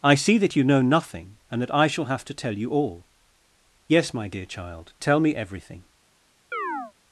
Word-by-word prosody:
'I 145 Hz, 0 st, +8 dB
see 200 Hz, +11 st, +4 dB
that 190 Hz, -4 st, +1 dB
you 145 Hz, -, +4 dB
know 135 Hz, 0 st, +5 dB
nothing, 125 Hz, -, 0 dB
and 115 Hz, -, -3 dB
that 125 Hz, -, -5 dB
I 150 Hz, +2 st, +5 dB
shall 155 Hz, +2 st, -3 dB
have 135 Hz, -4 st, -5 dB
to 140 Hz, -, -11 dB
tell 120 Hz, -7 st, -6 dB
you 115 Hz, +4 st, -5 dB
all.' 140 Hz, -13 st, -2 dB, 0.8 s
'Yes, 165 Hz, +1 st, +3 dB
my 110 Hz, -5 st, -6 dB
dear 95 Hz, -1 st, -10 dB
child, 85 Hz, -3 st, -14 dB
tell 145 Hz, +1 st, +3 dB
me 155 Hz, -1 st, +2 dB
everything.' 95 Hz, -4 st, -11 dB
130 Hz, 185 wpm, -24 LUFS, 100-150 Hz, 0.8 s, I